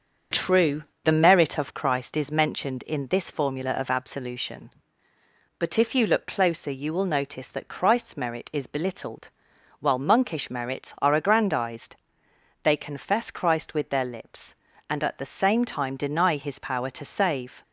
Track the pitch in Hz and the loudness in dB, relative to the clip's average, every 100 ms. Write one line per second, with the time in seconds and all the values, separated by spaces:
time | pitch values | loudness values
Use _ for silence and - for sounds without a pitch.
0 | _ _ _ - - 185 165 147 - _ | _ _ _ -2 4 4 4 0 -8 _
1 | - 156 165 190 156 - 139 - 143 127 | 2 6 8 8 6 0 -6 -4 -2 0
2 | - 156 143 156 156 - 143 131 - 147 | -2 -2 0 0 0 -2 -6 -6 -4 -4
3 | 131 131 - - 143 131 131 135 131 131 | 0 -2 -2 -2 -2 -2 -4 -2 0 -2
4 | - 143 123 123 - 127 123 _ _ _ | -2 -8 -6 -6 -8 -10 -16 _ _ _
5 | _ _ _ _ _ _ 170 - 233 262 | _ _ _ _ _ _ 0 2 2 2
6 | 214 165 - - 185 165 147 135 147 165 | 4 2 0 0 2 2 -6 -4 -4 -2
7 | 196 147 143 - - - - - 190 240 | 0 0 -2 -8 -8 -8 -10 0 2 2
8 | - - 123 120 - 147 127 151 180 - | 0 -6 -6 -6 -6 -6 -4 -4 -4 -4
9 | 120 113 - _ _ _ _ _ 143 127 | -10 -10 -18 _ _ _ _ _ 0 2
10 | 143 233 254 151 - 127 120 131 - - | 4 4 4 -4 -6 -6 -4 -6 -10 0
11 | 143 151 190 220 208 139 117 117 - - | 2 4 4 2 2 0 -2 -6 -12 -14
12 | _ _ _ _ _ _ 156 151 - 143 | _ _ _ _ _ _ 0 0 -2 -10
13 | - 214 - - 175 160 - 151 143 139 | -2 -2 -2 -2 0 0 0 -4 0 -2
14 | 127 117 - - - _ _ _ - 151 | -2 -6 -14 -14 -14 _ _ _ -6 -2
15 | - - 139 - 196 226 240 - 135 135 | -2 -4 -10 0 2 2 0 -2 -4 -2
16 | 143 151 180 151 139 - - 127 127 - | -2 2 2 2 -4 -8 -4 -4 -4 -6
17 | 143 - 190 139 123 - _ | -6 0 0 0 -6 -16 _